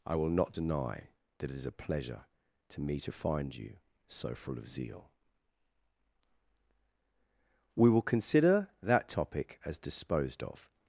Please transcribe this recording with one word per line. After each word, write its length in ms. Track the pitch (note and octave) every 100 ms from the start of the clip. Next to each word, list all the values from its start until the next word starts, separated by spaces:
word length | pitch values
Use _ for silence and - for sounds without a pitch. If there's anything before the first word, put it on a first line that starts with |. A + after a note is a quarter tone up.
'I 100 | -
will 140 | D#2+ D#2+
not 240 | F2 -
deny 580 | - E2 D2+ B1+ G1+ - _ _ _
that 100 | C#2
it 60 | C2+
is 100 | C2+
a 60 |
pleasure 540 | - - D2+ B1 G#1+ - _ _ _ _
to 120 | -
me 180 | C#2+ D2
to 120 | -
find 440 | - - D#2 C#2 A#1+
you 220 | G#1+ - _ _ _
so 260 | - -
full 240 | A#1+ - A#1+
of 100 | A1+
zeal. 440 | C2+ A#1+ - - _ _ _ _ _ _ _ _ _ _ _ _ _ _ _ _ _ _ _ _ _ _ _ _ _ _ -
We 140 | A#2
will 120 | A2+
consider 680 | - A#2 - D3+ E3 G3+ G3 _
that 260 | F#2+ A#2+ -
topic 520 | - D2 D#2+ - -
as 140 | E2 D2+
disposed 640 | C#2+ - - E2 C2+ -
of. 260 | - - - _